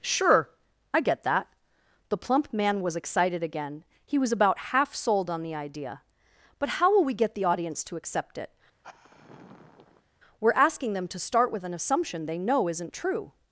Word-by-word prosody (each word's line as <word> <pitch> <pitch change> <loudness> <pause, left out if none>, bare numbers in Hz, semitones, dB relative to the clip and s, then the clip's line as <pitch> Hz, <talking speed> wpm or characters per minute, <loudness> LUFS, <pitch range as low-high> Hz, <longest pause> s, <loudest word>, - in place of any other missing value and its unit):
"Sure. - - +4 0.5
I - - +5
get - - 0
that." - - 0 0.6
The - - -1
plump 270 +3 0
man 205 -3 +1
was 175 -2 -3
excited 175 +2 0
again; 150 -2 -6 0.2
he 290 - -2
was 260 -3 +1
about 210 -5 +2
half 275 +2 +3
sold 200 -6 0
on 165 -1 -4
the 165 -1 -7
idea. 145 -1 -9 0.6
"But 285 - -2
how 360 +2 +4
will 405 -3 +6
we 270 -4 -1
get 225 -2 0
the 195 -2 -2
audience 170 -3 -1
to 170 - -9
accept - - -6
it? - - -10 1.9
We're 230 +2 +4
asking 270 -6 +3
them 185 -1 -4
to 185 - -9
start 235 +6 +2
with 210 -4 -5
an 180 -1 -7
assumption 175 - -1
they 160 +2 -5
know 240 0 +1
isn't 170 0 -6
true." 390 +4 -4
195 Hz, 180 wpm, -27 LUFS, 170-260 Hz, 1.9 s, will